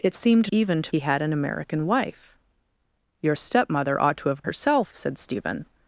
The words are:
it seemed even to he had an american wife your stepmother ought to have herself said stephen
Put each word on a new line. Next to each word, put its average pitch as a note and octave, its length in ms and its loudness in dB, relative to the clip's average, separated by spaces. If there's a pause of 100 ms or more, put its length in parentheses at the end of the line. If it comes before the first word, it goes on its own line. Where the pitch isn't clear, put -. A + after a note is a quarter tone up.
it F#3 100 2
seemed A3+ 380 4
even G3 320 2
to - 120 -4
he D#3+ 100 0
had C#3+ 220 0
an D3+ 100 0
american D3+ 540 -2
wife - 500 -4 (840)
your D3+ 140 2
stepmother C#3+ 680 0
ought D3 180 2
to - 120 -4
have C#3 120 -6
herself A3+ 520 0
said - 240 -8
stephen - 480 -6 (200)